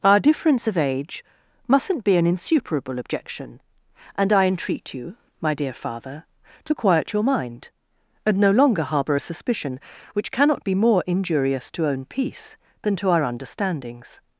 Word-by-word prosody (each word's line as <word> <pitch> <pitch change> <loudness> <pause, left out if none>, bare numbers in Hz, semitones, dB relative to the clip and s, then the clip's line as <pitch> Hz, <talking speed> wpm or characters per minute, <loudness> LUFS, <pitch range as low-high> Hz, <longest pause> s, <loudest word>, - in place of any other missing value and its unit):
Our 200 +1 +7
difference 295 -2 +3
of 210 -5 -1
age 140 -1 -2 0.4
mustn't 275 - +2
be 195 -3 +5
an 170 -1 +3
insuperable 170 - 0
objection, - - -7 0.6
and 200 +1 +1
I 195 -2 +6
entreat 185 -1 -3
you, 135 - -9 0.2
my 155 -2 0
dear 140 -4 -4
father, 135 +9 -9 0.4
to 305 -1 +1
quiet 185 - +2
your 210 0 +1
mind, 175 - -2 0.5
and 215 -2 +2
no 200 -1 +5
longer 230 - +4
harbour 145 0 0
a 140 - +2
suspicion 160 - -4 0.3
which 210 +2 -3
cannot 285 0 +2
be 190 - +1
more 205 -1 +4
injurious 155 -8 -1
to 160 -3 -1
own 135 -2 -2
peace 260 - -6 0.2
than 205 -2 0
to 190 0 0
our 165 -3 +4
understandings. 120 - -5
180 Hz, 160 wpm, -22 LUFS, 140-210 Hz, 0.6 s, Our